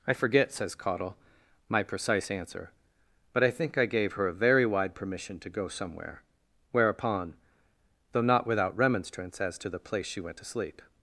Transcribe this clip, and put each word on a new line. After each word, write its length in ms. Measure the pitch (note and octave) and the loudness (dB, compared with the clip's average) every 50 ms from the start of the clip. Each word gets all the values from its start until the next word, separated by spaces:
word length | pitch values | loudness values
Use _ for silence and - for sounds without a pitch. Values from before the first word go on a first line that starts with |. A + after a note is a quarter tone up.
| _ | _
"I 60 | - C3 | 0 0
forget," 380 | - - A#2 A2+ C#3 C3 - | 0 2 4 6 4 4 4
says 240 | - - G#2 F2 - | -2 -6 -6 -6 -6
Caudle, 420 | - - G2 F2+ F2 F#2 F2+ - _ _ _ _ _ _ _ _ _ _ _ | -4 -2 -2 -2 -2 -4 -6 -8 _ _ _ _ _ _ _ _ _ _ _
"my 140 | A2 G#2+ F#2+ | 0 0 0
precise 480 | - - F#2+ - - A2 G2 - - | 0 -6 -4 0 2 2 2 0 -2
answer; 400 | G2+ F#2+ E2+ - - F2+ E2+ - _ _ _ _ _ _ _ _ _ _ _ _ _ | -6 -6 -6 -8 -10 -12 -12 -14 _ _ _ _ _ _ _ _ _ _ _ _ _
but 100 | B2 B2 | 2 4
I 80 | B2 | 4
think 260 | A#2 - E3+ D3 - | 2 0 -4 -2 2
I 80 | C3+ B2 | 0 0
gave 280 | G#2 A#2 A2 G#2 F#2+ - | 2 2 0 0 0 0
her 140 | - G2 | 0 -2
a 60 | F#2 E2 | -2 0
very 320 | F2+ A2+ A#2+ C3 C3 B2 | 2 4 6 6 6 4
wide 300 | A2+ G#2 G2 F#2+ F#2 - | 4 2 2 0 0 -4
permission 440 | - G2+ G2 F#2+ F2+ - - G2 E2 | -6 -6 -6 -6 -8 -8 -10 -12 -12
to 100 | - F#2+ | -12 -8
go 180 | E2 G#2+ F#2+ | -6 -6 -6
somewhere, 560 | E2+ - - G2 E2+ D#2+ E2 D#2+ D#2 - - _ _ _ _ _ _ _ _ _ _ | -6 -6 -8 -8 -8 -8 -10 -12 -12 -12 -14 _ _ _ _ _ _ _ _ _ _
whereupon, 640 | - A#2+ A2+ G#2+ G2+ - - A#2 G#2 F#2+ F2+ E2+ D2+ _ _ _ _ _ _ _ _ _ _ _ _ _ _ _ | 2 4 4 4 4 2 0 0 0 0 -2 -6 -10 _ _ _ _ _ _ _ _ _ _ _ _ _ _ _
though 100 | - A#2+ | -2 0
not 260 | A#2 B2 B2 B2 - | 4 4 4 4 4
without 280 | A#2 A2+ G#2+ F#2 F#2+ - | 2 2 2 2 0 2
remonstrance 640 | G#2+ B2+ C3 A#2+ G2 E2+ - - - F2+ F2+ - - | 2 2 2 2 0 -2 -6 -10 -10 -10 -10 -6 -4
as 180 | G2+ F2+ - - | -4 -4 -4 -6
to 100 | - G2+ | -8 -8
the 100 | E2+ F2+ | -8 -8
place 260 | - - - G2+ E2+ | -6 -4 -4 -4 -4
she 140 | - - G2+ | -4 -8 -8
went 200 | E2+ E2+ E2+ | -8 -8 -10
to 80 | - - | -12 -14
sleep." 360 | - - A#2+ G2 D#2 - - - _ _ _ | -8 -6 -6 -6 -6 -8 -16 -20 _ _ _